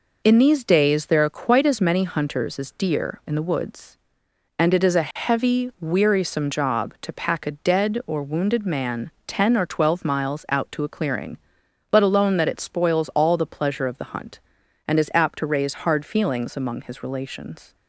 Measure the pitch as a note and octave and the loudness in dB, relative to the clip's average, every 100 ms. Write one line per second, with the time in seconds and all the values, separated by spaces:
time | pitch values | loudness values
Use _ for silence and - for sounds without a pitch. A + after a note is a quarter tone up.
0 | _ _ A3 A3+ C#4 D4 - D#3+ C#3+ D3+ | _ _ 4 6 6 2 4 4 6 2
1 | - D#3 D3+ - - B3 D4 B3+ E3+ F3+ | 2 2 2 -2 2 4 4 2 2 2
2 | F#3 D#3 D3 C3 - - C3+ - F#3+ D3 | 0 -2 -2 -2 -4 -6 -10 -4 -2 0
3 | - - - D3+ E3 D3+ - - - _ | -4 -8 -6 -4 -2 -2 -4 -10 -20 _
4 | _ _ _ _ _ - E3+ F3+ F3+ F3 | _ _ _ _ _ 0 2 4 4 2
5 | D3+ - - A#3 B3 B3 B3 _ D#3+ F#3 | -2 -6 -2 0 2 0 -4 _ -2 2
6 | G#3 G3 F3 D#3 D3 D3+ C#3 A#2 G2+ - | 2 2 0 -2 -2 0 0 0 -4 -8
7 | - - - E3+ - D3 - F3+ G#3 G#3+ | -12 -6 -4 -2 -4 -2 0 2 0 -4
8 | - D3+ C#3 D#3 G3+ A#3 G3+ C#3+ B2 A#2+ | -4 -6 -2 -2 0 0 -2 -2 -2 -4
9 | C#3 _ - - G#3 A#3 F3+ - D#3 F3 | -8 _ -10 0 2 2 0 0 0 0
10 | D3+ C#3 C3+ D3+ - C#3 - - D3 - | -2 -2 -2 -4 -4 -4 -4 -6 -8 -4
11 | D3 B2 D#2 - _ _ _ _ _ G#3+ | -4 -4 -6 -14 _ _ _ _ _ 2
12 | G3+ G3+ G3+ F#3 D3+ - - F3 E3+ D#3+ | 4 2 2 2 0 -2 -8 -2 0 0
13 | D#3 - D#3 E3+ D#3+ - C#3+ C#3 C3 B2+ | 0 0 2 2 -2 -2 -4 -2 -6 -6
14 | - - - - _ _ _ _ - D#3 | -10 -10 -12 -20 _ _ _ _ -2 0
15 | D3+ - D#3 - D3 D3 C#3 - E3+ D3+ | 2 2 0 -2 -2 -2 -2 -2 0 0
16 | - G#3+ F#3+ B2 A#2+ - B2+ A#2+ A#2+ B2 | 0 -2 0 -2 -4 -4 -6 -6 -10 -12
17 | C3 C3 C3+ - - D#3+ - _ | -8 -8 -8 -10 -12 -14 -18 _